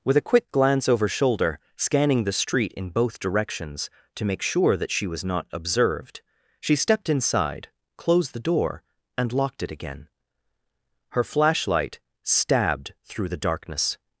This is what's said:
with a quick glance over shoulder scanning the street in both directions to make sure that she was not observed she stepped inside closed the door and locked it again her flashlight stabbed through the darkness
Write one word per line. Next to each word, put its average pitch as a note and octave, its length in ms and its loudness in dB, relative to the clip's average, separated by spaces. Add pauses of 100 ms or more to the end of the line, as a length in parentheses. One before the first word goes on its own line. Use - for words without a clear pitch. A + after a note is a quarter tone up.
with C3 140 2
a D3 40 6
quick - 300 2
glance C3+ 380 2
over G#2+ 180 4
shoulder F#2+ 520 0 (160)
scanning C#3 480 2
the G2 80 0
street - 420 -2
in F#2 160 -8
both A2+ 300 0
directions F2+ 720 -4 (260)
to G#2+ 100 -4
make F#2+ 160 -2
sure E3 340 2
that E2 160 -4
she - 140 -2
was E2 180 -6
not F2+ 280 -2
observed E2+ 720 -2 (380)
she - 160 2
stepped A3 320 0
inside G2+ 600 0 (300)
closed F3 360 2
the B2+ 60 -6
door A2+ 420 -2 (360)
and A#2+ 140 -2
locked C3+ 300 -2
it E2+ 100 -6
again D2 360 -10 (1000)
her B2 140 0
flashlight A#2 760 0 (240)
stabbed E2+ 680 0 (120)
through F#2+ 240 -4
the E2 80 -4
darkness D#2+ 600 -2 (220)